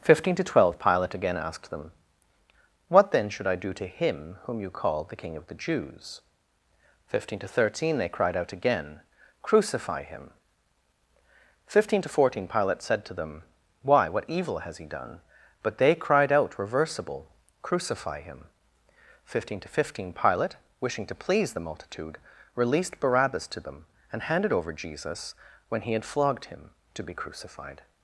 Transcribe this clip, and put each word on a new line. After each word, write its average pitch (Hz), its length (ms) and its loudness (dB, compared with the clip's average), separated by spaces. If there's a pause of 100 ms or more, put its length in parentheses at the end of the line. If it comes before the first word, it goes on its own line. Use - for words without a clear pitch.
Fifteen 170 320 6
to 185 100 0
twelve 95 360 6
Pilate 92 340 4
again 90 240 -2
asked 80 320 -8
them, 78 220 -10 (960)
"What 196 240 8
then 107 180 2
should 101 160 -8
I 92 100 2
do 95 180 -6
to 98 120 -6
him 90 600 -4
whom 117 140 -6
you 95 120 -6
call 78 320 -2
the - 120 -12
King 80 220 -10
of 76 80 -12
the - 80 -14
Jews?" 82 680 -6 (840)
Fifteen - 320 -4
to 95 100 -10
thirteen 127 520 0
They 87 100 0
cried 90 260 0
out 90 160 -2
again, 82 500 -2 (420)
"Crucify 127 580 0
him!" - 300 -14 (1400)
Fifteen 214 340 4
to 156 80 -6
fourteen 123 380 2
Pilate 98 340 0
said 107 240 0
to - 80 -12
them, 78 300 -8 (400)
"Why, 131 260 6
what 95 180 -2
evil 160 380 -4
has 85 120 -10
he 80 100 -14
done?" 69 320 -10 (420)
But 107 160 -2
they 139 160 6
cried 143 380 4
out 143 260 2
reversible, 101 680 -2 (340)
"Crucify 98 600 -4
him!" 80 260 -16 (760)
Fifteen 107 360 -4
to - 100 -16
fifteen 98 440 -2
Pilate, 107 420 2 (240)
wishing 117 260 -4
to 117 100 -10
please 190 380 0
the - 80 -8
multitude, 80 600 -10 (360)
released 135 460 0
Barabbas 127 460 2
to - 120 -10
them, 71 260 -12 (280)
and 113 80 -6
handed 180 320 0
over 82 180 0
Jesus, 78 640 -10 (320)
when 113 140 -4
he 113 100 -4
had 110 140 -2
flogged 143 400 0
him, 73 240 -18 (240)
to - 100 -8
be 87 100 -10
crucified. - 680 -12 (220)